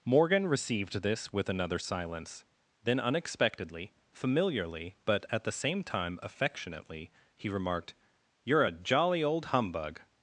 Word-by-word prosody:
Morgan 165 +10 +6
received 110 - -1
this 110 +3 -1
with 100 -1 -1
another 90 -2 -1
silence; 85 -3 -6 0.4
then 120 +2 +3
unexpectedly, 110 - 0 0.2
familiarly, 95 - 0
but 105 -2 +2
at 115 -1 0
the - - -1
same 170 +9 0
time 90 - -3
affectionately, 80 +2 -5 0.2
he - - -7
remarked: 90 -4 -3 0.5
"You're - - +6
a - - +4
jolly 150 - +3
old 155 +1 +1
humbug!" 85 - -1
105 Hz, 130 wpm, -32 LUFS, 85-135 Hz, 0.5 s, Morgan